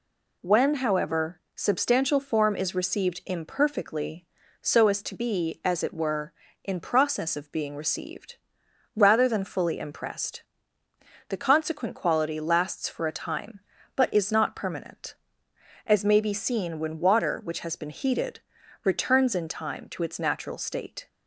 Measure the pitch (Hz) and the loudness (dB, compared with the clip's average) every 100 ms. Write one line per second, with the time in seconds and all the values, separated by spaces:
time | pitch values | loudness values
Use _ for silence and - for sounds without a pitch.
0 | _ _ _ _ 175 214 277 285 254 185 | _ _ _ _ 4 4 4 2 0 0
1 | 165 160 160 - _ - - 180 - 240 | 0 -2 -2 -8 _ -4 0 0 2 2
2 | 269 285 269 220 214 202 180 185 180 208 | 4 0 2 2 2 2 -2 -2 -2 0
3 | 185 175 - 175 156 - 285 214 - 156 | 0 -2 -6 -6 -6 0 0 0 -6 -4
4 | 151 165 _ _ _ _ - 233 214 202 | -4 -8 _ _ _ _ 2 6 6 4
5 | - 180 240 196 165 - 185 175 165 160 | -4 -6 -2 0 -2 -2 -2 0 -4 -2
6 | 156 151 151 _ _ _ - 185 - 247 | -2 -2 -6 _ _ _ -6 -6 2 2
7 | 285 - 165 147 147 156 143 147 151 - | 2 -2 -4 -6 -6 -4 -4 -4 -6 -6
8 | - - - - _ _ _ _ _ 214 | -8 -12 -16 -20 _ _ _ _ _ 4
9 | 202 226 254 214 190 - 170 156 151 - | 6 6 4 2 -2 -2 0 -2 -6 -8
10 | - - - - _ _ _ _ _ _ | -10 -8 -10 -10 _ _ _ _ _ _
11 | _ - _ 185 - 302 311 311 208 - | _ -20 _ -4 4 4 4 -6 -6 -2
12 | 175 160 156 156 156 170 185 - - - | 0 2 0 -2 2 2 2 -6 -10 -4
13 | 160 - - 156 - 202 _ _ _ - | -4 -4 -6 -6 -6 -16 _ _ _ -2
14 | - 208 196 220 214 - 190 160 - - | 2 2 2 0 0 -2 -6 -6 -10 -16
15 | - - _ _ _ _ _ - - 208 | -16 -18 _ _ _ _ _ -20 2 2
16 | 202 208 214 202 - 240 175 160 156 160 | 6 4 2 -4 -2 -2 -2 -4 -4 0
17 | 180 220 - 147 202 170 165 - 147 - | 2 2 0 -4 -6 -6 -8 -8 -8 -4
18 | 269 220 - - _ _ - - 190 185 | -2 0 -2 -8 _ _ -20 -4 -2 -2
19 | - 262 262 185 165 - 156 - - - | 2 4 4 0 -4 -6 -8 -8 -10 -4
20 | 165 - 160 147 - - - 151 - - | -4 -2 -2 -2 -6 -8 -6 -6 -8 -14
21 | - _ | -18 _